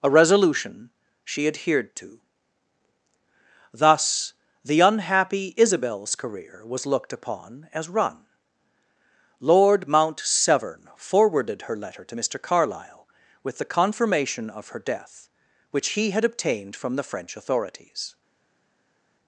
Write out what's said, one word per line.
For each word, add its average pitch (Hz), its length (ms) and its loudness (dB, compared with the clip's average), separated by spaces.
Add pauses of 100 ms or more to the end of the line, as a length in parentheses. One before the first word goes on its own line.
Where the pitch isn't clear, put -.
A 143 60 4
resolution 160 800 4 (340)
she 147 240 -4
adhered 151 500 -2
to. - 240 -20 (1500)
Thus - 640 2 (320)
the 151 140 2
unhappy 190 760 2
Isabel's 127 600 2
career 98 500 -12
was 123 220 -8
looked 139 260 -2
upon 113 580 -12
as 156 160 -8
run. 175 380 -4 (1120)
Lord 185 480 4
Mount 156 320 2
Severn - 800 -2
forwarded 147 680 0
her 113 140 -6
letter 101 280 -14
to - 100 -14
Mister 117 240 -6
Carlyle, 113 680 -2 (360)
with 127 140 -6
the 143 80 -4
confirmation 175 840 -2
of 107 200 -14
her 117 100 -10
death, - 480 -8 (440)
which - 180 -2
he 208 220 -2
had 208 120 0
obtained 117 540 -4
from 127 180 -6
the 139 80 -4
French 90 320 -10
authorities. - 800 -6 (1120)